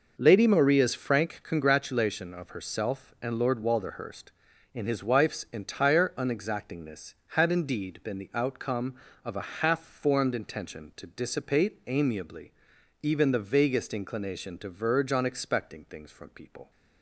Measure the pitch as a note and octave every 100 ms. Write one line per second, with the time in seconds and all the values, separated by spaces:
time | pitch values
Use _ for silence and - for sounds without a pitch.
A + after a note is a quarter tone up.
0 | _ - C3 G3 A3+ G3 C#3 C#3 B2 -
1 | - C#3+ E3 - - D#3+ C3+ C#3 - B2
2 | G#2+ - F2+ F2+ F2+ F2 - - G#2+ C#3
3 | - _ A#2+ A#2 A#2+ B2 A2 A#2 F#2 -
4 | E2 - - _ _ _ _ B2 G#2 G#2+
5 | G2+ C3 D#3 - - A2 G2 - C#3+ D#3
6 | F3+ - B2+ A2+ G2+ G#2 - E2+ D#2 D#2
7 | - _ _ - E3 F3+ C#3+ A#2 F#2 -
8 | A2 G2 F#2+ A#2 C3 - - B2 B2 B2+
9 | - _ A#2 G2 F2 - D#3+ E3 - -
10 | D3 C#3 C3+ A#2+ G#2 A2 F2 E2 D2+ -
11 | F2 - A#2+ - - C#3+ G#3 - - C3+
12 | C#3+ G#2+ D#2+ D#2+ D#2+ _ _ _ _ _
13 | D3 D3+ C#3+ B2 G2 C#3 D3 B2 - G#2+
14 | F#2+ A2 G2 F2+ F#2+ F2 G2 F2 A2+ C3
15 | C3+ C3+ B2+ B2+ - A2+ - D#2 - D#2+
16 | D2+ - C#2+ - D2+ D2+ - _ _ _